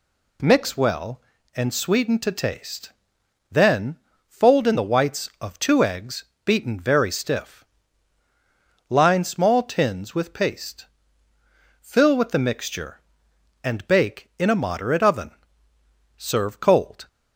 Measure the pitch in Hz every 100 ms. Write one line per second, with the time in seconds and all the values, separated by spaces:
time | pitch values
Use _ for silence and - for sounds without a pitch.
0 | _ _ _ _ 143 269 - - 127 78
1 | 92 127 _ _ _ - 123 - - 220
2 | 233 226 - 185 113 82 - - - _
3 | _ _ _ _ _ - 208 117 113 160
4 | _ _ _ _ 233 277 233 220 101 123
5 | 143 - - _ 104 - - 277 123 92
6 | 117 - - _ - 220 120 101 90 147
7 | 104 - - 135 - - _ _ _ _
8 | _ _ _ _ _ _ _ _ _ 131
9 | 160 185 175 - 190 240 240 - 131 92
10 | 101 165 170 - 185 - - - - _
11 | _ _ _ _ _ _ _ _ - 233
12 | 302 269 233 147 123 113 - - 71 -
13 | _ _ _ _ _ _ 131 113 - 185
14 | 110 - _ - 185 220 104 85 101 160
15 | 214 143 78 _ _ _ _ _ _ _
16 | _ _ - 117 101 - - 160 - -
17 | - _ _